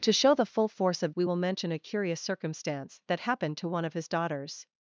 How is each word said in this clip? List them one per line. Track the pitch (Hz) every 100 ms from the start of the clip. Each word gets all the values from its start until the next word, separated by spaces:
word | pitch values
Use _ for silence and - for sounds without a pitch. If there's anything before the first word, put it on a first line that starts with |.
To | -
show | 208 269
the | 285 220
full | - 220
force | - 185 175
of | 165
we | 165
will | 180 175
mention | 180 190 175
a | 160
curious | - 208 190 165
circumstance | - 190 160 156 - 139 135 - -
that | 175
happened | - 254 156 151
to | 170
one | 175
of | 165
his | 170 160
daughters. | 170 170 147 147 - - _